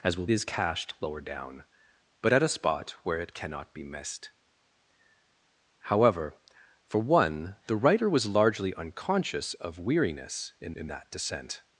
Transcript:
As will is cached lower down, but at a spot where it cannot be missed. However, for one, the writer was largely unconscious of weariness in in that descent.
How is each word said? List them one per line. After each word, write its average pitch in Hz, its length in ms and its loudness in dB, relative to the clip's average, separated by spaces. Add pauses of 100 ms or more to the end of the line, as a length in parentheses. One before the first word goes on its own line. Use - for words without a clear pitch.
As 87 140 2
will 90 140 -4
is 107 140 2
cached - 580 -4
lower 76 200 -6
down, 67 420 -10 (580)
but 113 120 4
at 135 100 6
a 160 40 2
spot 78 560 -2
where 82 160 -2
it 85 140 -8
cannot 76 400 -10
be 76 100 -12
missed. 71 480 -12 (1500)
However, 104 540 4 (500)
for - 140 0
one, 98 560 2 (120)
the 113 80 0
writer 185 340 4
was 135 160 4
largely 104 500 4
unconscious 82 800 -2
of 87 240 -10
weariness 87 800 -2
in 82 140 -8
in 78 140 -8
that 73 240 -12
descent. - 520 -8 (160)